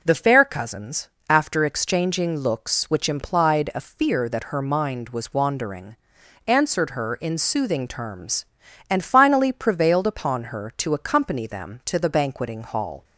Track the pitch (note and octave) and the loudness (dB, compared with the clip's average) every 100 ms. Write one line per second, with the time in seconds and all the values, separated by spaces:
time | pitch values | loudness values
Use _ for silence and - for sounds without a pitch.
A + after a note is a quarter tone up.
0 | - D#3+ A3+ C4 C4+ - A#2 F#2 G#2+ C#3+ | 2 4 6 6 6 -2 -8 -8 -10 -10
1 | - _ - D#3 - D#3+ D3+ - - F3+ | -12 _ 2 2 4 0 0 0 -2 0
2 | F3+ F#3 E3+ D#3+ B2+ A2+ - - - D#3 | 0 0 -2 0 -2 -2 -2 -4 0 -2
3 | - C#3+ - F3 D#3+ D3+ D3 C3 - _ | 0 -4 -2 2 4 2 0 -6 -10 _
4 | D#4 D#3 A#2+ A#2 - C#3+ C#3 D3 D3 B2 | 0 0 0 -4 -4 -4 -2 -2 -2 -4
5 | A#2 A#2+ - C#3 C#3+ C#3 A2 F#2 G2 A2+ | -6 -8 -4 -2 0 -2 -6 -8 -14 -20
6 | _ _ - _ - B3+ D4 - D3+ C3 | _ _ -20 _ 0 2 2 0 -2 -2
7 | A2 A#2 D#3+ E3 - C#4+ B3+ D3 B2 - | -4 -4 -4 -4 -2 -2 0 -2 -4 -8
8 | A2+ F#2 - - - _ - - _ F#3+ | -8 -10 -8 -8 -8 _ -20 -20 _ -4
9 | - C4 C#4 C4+ C4+ B3+ A#3 F3 E3 F3 | 4 6 8 6 2 0 -2 2 4 4
10 | G3+ - D3 B2+ A2+ A2+ G#2+ - E3 D3 | 0 -2 -4 -4 -4 -8 -8 -6 -2 -2
11 | - D4 C#4+ C3 A2 G2 E2+ A#2+ - F3 | 0 0 0 -4 -4 -8 -10 -12 -4 -2
12 | E3 D#3 C#3 - A#2+ A2+ A2 A2+ F#2+ C#2 | 2 2 0 -2 -6 -6 -6 -4 -4 -8
13 | _ | _